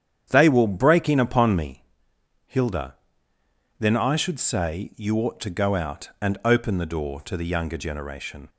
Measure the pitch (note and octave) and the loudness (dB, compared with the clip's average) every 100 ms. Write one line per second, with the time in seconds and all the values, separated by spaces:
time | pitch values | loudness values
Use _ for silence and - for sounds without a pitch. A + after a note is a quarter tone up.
0 | _ _ _ C3 D3+ B2 A2 F#2 C3+ E3+ | _ _ _ 6 6 6 2 4 4 4
1 | D#3 C#3+ A#2+ B2+ A#2 F#2 D2+ C2 _ _ | 4 2 2 4 4 2 -2 -10 _ _
2 | _ _ _ _ _ B2+ B2 F2 C2+ - | _ _ _ _ _ -2 -2 -4 -6 -14
3 | _ _ _ _ _ _ _ _ G#2+ A2+ | _ _ _ _ _ _ _ _ 0 2
4 | A#2+ D3+ - C#3+ - G#2 E2+ E2 - - | 0 -2 -4 -6 -4 -2 -2 -4 -10 -8
5 | G#2 A2 A#2 - G#2 F2 G2+ G2 D#2 C#2+ | -2 -2 -2 -6 -10 -2 0 0 -4 -10
6 | - _ G2+ G2+ A#2 A#2+ A#2+ F#2+ E2 E2 | -16 _ -4 -2 2 2 2 -4 -2 -4
7 | D2 C#2+ - F2 E2+ E2+ D#2+ D#2 D#2+ D2 | -6 -8 -10 -8 -4 -4 -4 -6 -8 -8
8 | C#2+ C#2 - D2 C#2 | -10 -12 -14 -16 -20